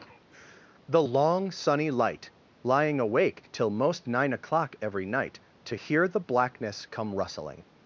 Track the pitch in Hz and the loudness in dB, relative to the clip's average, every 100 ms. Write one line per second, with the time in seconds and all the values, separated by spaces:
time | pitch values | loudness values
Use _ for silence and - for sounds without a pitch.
0 | - - _ - - - - - - 160 | -20 -20 _ -20 -20 -20 -20 -20 2 2
1 | 139 131 151 180 190 - - 143 156 123 | 4 2 2 2 -2 -2 0 2 0 2
2 | 110 78 - _ _ _ 120 135 151 143 | 0 -2 -16 _ _ _ 2 4 4 2
3 | 113 123 117 - - - 113 104 143 170 | 2 2 2 -2 -16 -2 0 2 0 0
4 | - 120 139 117 - 160 147 - 107 98 | -2 0 0 -2 -2 -2 -2 -6 -6 -4
5 | 95 127 95 - _ _ - 110 - 151 | -2 -4 -4 -10 _ _ -10 -10 0 2
6 | 180 202 170 123 123 - 113 - - - | 2 0 0 2 2 -2 -8 -8 -12 -6
7 | 107 98 87 - 76 65 - _ | -4 -2 -4 -6 -12 -14 -20 _